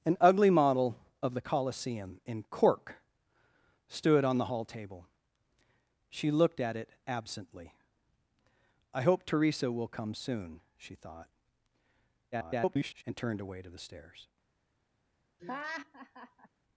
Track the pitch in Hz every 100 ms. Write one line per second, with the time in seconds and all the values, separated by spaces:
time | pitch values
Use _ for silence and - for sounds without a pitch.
0 | 165 180 175 190 202 170 143 127 127 117
1 | _ _ 131 123 - 151 131 - 131 113
2 | 92 90 - 113 - - 202 110 - -
3 | _ _ _ _ _ _ _ _ _ -
4 | 165 151 135 127 113 120 113 113 101 90
5 | 87 _ _ _ _ _ _ _ _ _
6 | _ - 156 151 165 - 117 113 110 _
7 | - 120 110 - 95 92 82 _ _ _
8 | _ _ _ _ _ _ _ _ _ 131
9 | 135 180 - 156 156 151 131 117 113 -
10 | 107 104 - 117 87 82 _ _ - 71
11 | 82 80 - _ _ _ _ _ _ _
12 | _ _ _ 117 82 123 147 143 147 -
13 | - - 120 104 95 92 92 85 - 87
14 | 80 - - _ _ _ _ _ _ _
15 | _ _ _ _ 175 269 302 320 277 269
16 | 262 254 240 _ - _ _